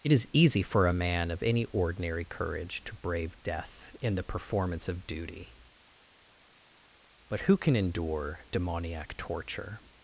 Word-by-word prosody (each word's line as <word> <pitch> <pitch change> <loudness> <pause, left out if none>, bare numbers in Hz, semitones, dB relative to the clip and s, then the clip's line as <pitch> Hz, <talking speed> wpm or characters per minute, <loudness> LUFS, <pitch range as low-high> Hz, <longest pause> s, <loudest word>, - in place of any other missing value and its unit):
It 150 - +2
is 130 -6 +8
easy 145 - +8
for 95 -1 +4
a 90 - +4
man 90 -1 0
of 85 0 -5
any 115 0 +3
ordinary 85 -3 -1
courage 85 - -5
to - - -7
brave 85 -1 -5
death - - -8
in 110 - 0
the 90 - -1
performance 90 -4 -2
of 90 0 -6
duty. 80 -6 -9 1.7
But - - -3
who 195 +1 +6
can 150 -8 +3
endure 85 -6 -2
demoniac 85 -3 -4
torture? - - -5
90 Hz, 145 wpm, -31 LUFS, 85-100 Hz, 1.7 s, is